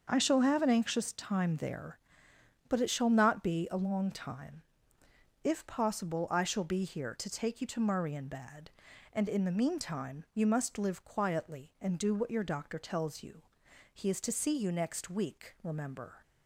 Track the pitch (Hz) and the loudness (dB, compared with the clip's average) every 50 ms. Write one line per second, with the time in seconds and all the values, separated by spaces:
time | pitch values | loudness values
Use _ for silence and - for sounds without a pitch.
0 | _ - 226 262 - - 277 262 247 269 294 311 311 269 233 226 220 - - 240 | _ 2 2 2 6 6 6 6 8 6 6 6 6 6 6 6 4 2 0 0
1 | 220 - - - - - 208 185 180 170 160 151 - 131 - - - 156 - _ | -2 -2 -8 -10 -6 -2 0 2 2 2 2 0 -2 -4 -4 -6 -8 -10 -14 _
2 | _ _ - - - - - - _ _ _ _ _ _ 262 233 247 - - - | _ _ -20 -20 -20 -20 -20 -20 _ _ _ _ _ _ 2 2 2 0 2 2
3 | 240 233 233 220 214 220 - 202 - 185 165 165 175 - - 185 190 190 196 190 | 4 6 8 8 8 6 4 2 0 0 0 0 -2 -2 -2 -2 0 0 0 0
4 | 190 190 - - - 135 123 131 139 139 143 160 - _ _ _ _ _ _ _ | 0 -2 -4 -6 -10 -10 -10 -10 -12 -14 -16 -18 -20 _ _ _ _ _ _ _
5 | - _ _ _ _ _ _ _ _ 277 311 - - - - - 226 214 208 - | -20 _ _ _ _ _ _ _ _ 0 0 0 -4 -10 -2 0 0 0 0 -2
6 | 196 170 165 165 170 - - 175 180 - - 214 175 156 185 185 190 165 - 160 | -6 -4 -2 -2 -2 0 0 0 0 2 0 -2 -2 0 0 -2 -2 -2 -4 -6
7 | 135 113 - - - 208 - - - 233 226 - 262 233 - 240 226 208 196 185 | -6 -6 -6 -8 -8 -8 -6 -4 -4 -4 -2 -4 -8 -6 -2 0 0 2 2 0
8 | 170 151 147 143 135 135 139 135 131 - 147 151 160 - _ - - - - - | 0 -2 -4 -6 -8 -8 -10 -10 -12 -14 -16 -18 -18 -20 _ -20 -20 -20 -20 -20
9 | - - - 220 208 196 - 208 190 185 175 202 240 294 359 320 - - 160 135 | -20 -6 -2 -2 0 2 2 2 2 2 2 2 2 2 0 -2 -4 -4 -4 -6
10 | 131 131 131 151 - _ _ 214 214 214 220 254 247 - _ - 202 196 180 - | -6 -8 -10 -12 -14 _ _ 2 4 4 4 4 2 -2 _ -2 -2 -2 -2 -4
11 | _ - - - 202 190 165 160 - - 156 135 135 - _ _ - 190 180 160 | _ -6 -2 0 0 2 2 0 -2 -4 -14 -14 -14 -18 _ _ -2 -2 0 2
12 | - 208 214 202 233 - 226 226 202 160 160 143 143 - - 160 - - - 165 | 2 2 2 2 0 -2 -2 -2 -2 -2 -4 -4 -4 -8 -10 -10 -8 -4 -2 -2
13 | 165 156 - - - - - 156 _ _ _ _ _ - - - - _ _ - | -2 -2 -6 -10 -14 -14 -16 -16 _ _ _ _ _ -20 -20 -20 -20 _ _ -4
14 | - 196 185 - - - 226 - - 294 302 277 214 180 175 170 165 160 - - | -2 -2 -2 0 -2 -4 -2 0 0 0 0 2 0 0 0 0 -2 -2 -4 -10
15 | - - 175 208 202 135 - _ - - - _ - 170 156 151 147 139 135 127 | -10 -6 -2 -2 -2 -2 -4 _ -20 -20 -20 _ -6 -6 -4 -4 -6 -6 -8 -10
16 | 120 - - - _ _ _ _ _ | -12 -12 -14 -20 _ _ _ _ _